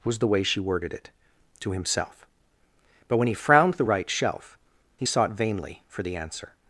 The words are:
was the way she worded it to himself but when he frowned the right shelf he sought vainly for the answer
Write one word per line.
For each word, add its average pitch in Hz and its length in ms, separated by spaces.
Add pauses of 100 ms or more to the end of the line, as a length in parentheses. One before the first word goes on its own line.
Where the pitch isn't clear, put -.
was 117 160
the 123 80
way 101 160
she - 160
worded 92 340
it - 180 (480)
to 104 120
himself - 560 (800)
but 120 100
when 120 100
he 113 60
frowned 156 420
the - 80
right 104 280
shelf - 480 (380)
he 131 120
sought 113 260
vainly 104 580
for - 160
the 90 120
answer 82 400 (140)